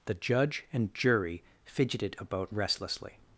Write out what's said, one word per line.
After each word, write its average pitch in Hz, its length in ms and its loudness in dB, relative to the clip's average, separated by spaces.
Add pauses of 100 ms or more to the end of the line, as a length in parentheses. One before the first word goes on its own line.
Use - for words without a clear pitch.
The 110 80 -2
judge 127 600 0
and 113 200 0
jury 95 500 2 (200)
fidgeted 117 560 0
about 95 320 -4
restlessly. - 680 -4 (180)